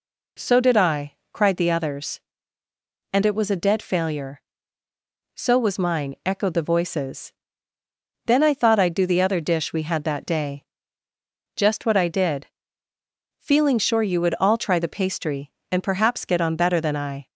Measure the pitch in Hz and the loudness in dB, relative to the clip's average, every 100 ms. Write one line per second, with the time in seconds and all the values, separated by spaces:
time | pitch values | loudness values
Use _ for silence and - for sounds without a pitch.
0 | _ _ _ - - 247 247 233 180 147 | _ _ _ -16 2 4 4 4 2 0
1 | 143 _ _ - 202 180 170 165 160 143 | -6 _ _ 0 0 2 0 0 -2 -6
2 | - - _ _ _ _ _ _ _ _ | -10 -14 _ _ _ _ _ _ _ _
3 | _ 196 208 202 202 185 196 220 - 175 | _ 0 0 0 -2 0 0 0 -2 -2
4 | 165 147 135 143 _ _ _ _ _ _ | -2 -4 -6 -12 _ _ _ _ _ _
5 | _ _ _ - - 247 226 190 175 165 | _ _ _ -6 0 2 2 0 0 0
6 | 139 - 175 190 190 165 156 170 175 151 | -4 -4 -6 -2 -2 -2 0 0 0 -4
7 | 135 127 - _ _ _ _ _ _ _ | -6 -10 -18 _ _ _ _ _ _ _
8 | _ _ - 262 302 285 233 220 180 170 | _ _ 0 4 4 4 4 4 2 2
9 | 180 175 185 185 160 165 - 160 156 160 | 2 2 2 0 0 -2 -2 -4 -2 -2
10 | 151 147 - 160 147 143 _ _ _ _ | -2 -4 -4 -4 -4 -8 _ _ _ _
11 | _ _ _ _ _ - 202 220 233 202 | _ _ _ _ _ 0 0 0 0 0
12 | 175 175 180 143 - _ _ _ _ _ | 0 0 -2 -2 -8 _ _ _ _ _
13 | _ _ _ _ - 285 302 240 - 226 | _ _ _ _ 0 2 4 0 0 0
14 | 208 175 175 170 196 220 - 175 165 - | 0 0 0 2 0 0 0 -2 -2 -2
15 | 190 - 160 139 143 _ _ 185 202 190 | -4 -2 -6 -6 -8 _ _ -4 -2 0
16 | 220 - - 175 165 165 180 175 156 147 | 0 -2 -4 0 0 0 0 0 -2 -4
17 | 143 139 - | -6 -8 -12